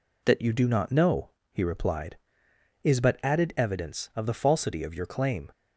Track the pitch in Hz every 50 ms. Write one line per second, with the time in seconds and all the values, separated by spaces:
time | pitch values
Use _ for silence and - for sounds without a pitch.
0 | _ _ _ _ _ - 120 - - 117 113 120 123 120 120 104 92 - 127 151
1 | 170 185 113 67 - _ _ _ _ _ _ - 92 85 82 - - 92 80 78
2 | 76 - - - _ _ _ _ _ _ _ _ _ _ _ _ _ 160 135 123
3 | 120 127 120 - - 135 147 165 170 165 - - 120 104 95 87 82 76 - -
4 | - - _ 113 110 113 113 - - 139 156 156 - - 90 80 76 76 85 85
5 | 90 - - - 131 135 120 85 71 - _ _ _ _ _